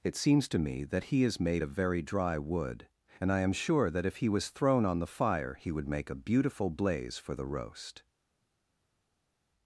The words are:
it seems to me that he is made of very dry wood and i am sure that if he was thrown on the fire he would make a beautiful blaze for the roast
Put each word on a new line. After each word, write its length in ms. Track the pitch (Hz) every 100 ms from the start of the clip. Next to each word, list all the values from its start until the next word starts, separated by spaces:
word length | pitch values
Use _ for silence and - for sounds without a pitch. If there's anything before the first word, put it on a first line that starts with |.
it 120 | 92
seems 320 | - 156 143 127
to 100 | 98
me 260 | 76 65
that 280 | 71 92 -
he 100 | 139
is 160 | 123 -
made 240 | 85 85
of 100 | 76
very 300 | 73 92 87
dry 380 | 76 98 90 80
wood 480 | 73 87 67 58 - _ _ -
and 140 | 95
i 80 | 95
am 100 | 95
sure 400 | 95 - 156 98
that 140 | 85
if 120 | 92 -
he 120 | 117
was 200 | 101 -
thrown 360 | - 139 131
on 160 | 104 87
the 120 | 85
fire 420 | - 120 85 65
he 180 | 67 92
would 160 | 76 69
make 200 | 73 71
a 120 | 67
beautiful 500 | - 120 139 - 95
blaze 460 | 78 98 76 62 -
for 180 | -
the 120 | 65 67
roast 560 | 71 57 - - - _ _ _ _ _ _ _ _ _ _ _ _ _ _ _ _